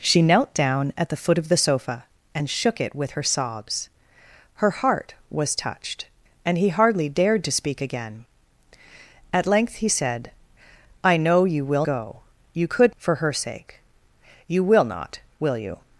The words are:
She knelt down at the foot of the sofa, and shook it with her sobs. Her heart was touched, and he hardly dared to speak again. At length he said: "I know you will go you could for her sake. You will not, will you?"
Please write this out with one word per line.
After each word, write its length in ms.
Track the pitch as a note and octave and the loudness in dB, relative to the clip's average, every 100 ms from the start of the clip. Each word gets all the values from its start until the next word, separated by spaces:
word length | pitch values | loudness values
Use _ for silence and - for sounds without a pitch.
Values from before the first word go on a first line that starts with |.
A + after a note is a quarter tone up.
She 200 | - F3 | 2 4
knelt 320 | D#3+ F#3 C#4 | 6 4 2
down 380 | - C#3 C3+ C#3 - | 0 0 0 -4 -4
at 120 | E3+ | -4
the 60 | |
foot 220 | D3 - E3+ | -4 0 0
of 100 | D#3 | 2
the 80 | |
sofa, 500 | E3+ - C3+ - A#2+ - _ _ | 0 2 0 -2 -10 -12 _ _
and 160 | D3+ C#3+ | -8 -6
shook 320 | - A#3 A3+ | 0 -2 -2
it 140 | A#2+ | -6
with 160 | C#3 C#3 | -4 -6
her 120 | - | -4
sobs. 640 | C#3+ - B2 A2 - - - _ _ _ - - _ | -4 -2 -4 -8 -8 -8 -8 _ _ _ -20 -20 _
Her 160 | - G#3 | 0 0
heart 420 | - C4+ G3+ - - _ | 2 0 0 -6 -20 _
was 260 | D3+ D3 | -4 -4
touched, 520 | - B2+ - - - - _ _ _ | -4 -6 -10 -14 -14 -16 _ _ _
and 140 | - F3 | -4 0
he 120 | G3+ | 0
hardly 380 | E3 A3+ G3 D3 | 4 4 4 -2
dared 360 | C#3+ F#3+ A3 | 2 2 2
to 80 | D#3 | -2
speak 280 | B2+ D3 C3+ | -4 -4 -6
again. 460 | C3 B2 A2+ G#2+ A#2 _ _ _ _ - - - - _ _ | -6 -6 -10 -14 -20 _ _ _ _ -20 -20 -20 -20 _ _
At 140 | F3+ | -2
length 300 | F3 G#3 A#3 | 2 0 0
he 120 | - G#3+ | -2 -2
said: 440 | - C3+ A#2+ A#2+ _ _ _ - - _ _ | 0 -2 -4 -10 _ _ _ -20 -20 _ _
"I 140 | F#3 E3+ | 2 2
know 280 | D#3+ F3 | 4 4
you 180 | F#3+ D3+ | 4 0
will 220 | C#3 C#3+ | 0 0
go 400 | D3 C3 A2 - _ _ _ E3+ | 0 -2 -6 -16 _ _ _ -4
you 80 | |
could 300 | E3+ - A#3+ - | -4 4 4 4
for 180 | - D#3+ | -2 0
her 160 | D#3 | -2
sake. 480 | C#3 A#2 A2+ - - _ _ _ _ _ - - | -4 -8 -10 -16 -20 _ _ _ _ _ -20 -4
You 160 | F3+ | 0
will 200 | F#3 A3 | 4 4
not, 360 | B2 F2 - - _ _ | 4 -4 -10 -14 _ _
will 180 | D3+ A#2+ | -2 -2
you?" 240 | G2 E2 _ | -6 -10 _